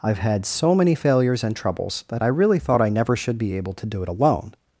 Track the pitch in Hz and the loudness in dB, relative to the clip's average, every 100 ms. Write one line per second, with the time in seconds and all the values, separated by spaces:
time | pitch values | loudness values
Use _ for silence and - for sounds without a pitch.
0 | 110 101 113 104 95 - 160 185 175 160 | -2 0 0 0 -2 0 2 4 4 2
1 | 147 131 127 123 110 110 101 90 92 - | 2 2 2 0 -2 -2 -4 -4 -6 -8
2 | - 113 113 143 208 185 - 120 110 107 | -8 -2 0 2 2 2 2 2 2 2
3 | 117 117 - 117 107 95 92 95 110 101 | 0 0 -2 -2 -2 -4 -6 -8 -6 -6
4 | 90 90 147 95 107 - _ _ | -6 0 2 2 -6 -20 _ _